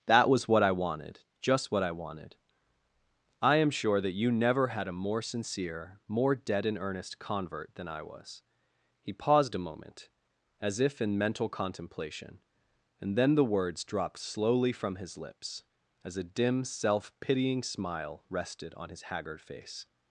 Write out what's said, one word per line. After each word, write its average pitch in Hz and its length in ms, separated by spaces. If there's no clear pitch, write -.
That 117 220
was 127 180
what 110 160
I 98 80
wanted, 85 480
just 131 300
what 98 120
I 87 80
wanted. 78 440
I 139 160
am 156 120
sure 104 320
that 95 120
you 110 180
never 120 360
had 110 200
a 90 60
more 98 280
sincere, 92 880
more 127 280
dead 101 300
in 107 120
earnest 95 420
convert 80 560
than 90 120
I 78 140
was." - 420
He 101 100
paused 143 420
a 90 120
moment, - 420
as 104 200
if 139 220
in 104 160
mental 107 320
contemplation, 85 920
and 98 180
then 131 160
the 147 120
words 92 380
dropped 95 360
slowly 123 520
from 98 260
his 92 200
lips, - 460
as 92 140
a 92 60
dim 123 400
self 107 560
pitying 131 440
smile 80 680
rested 87 460
on 85 140
his 85 140
haggard 80 380
face. - 460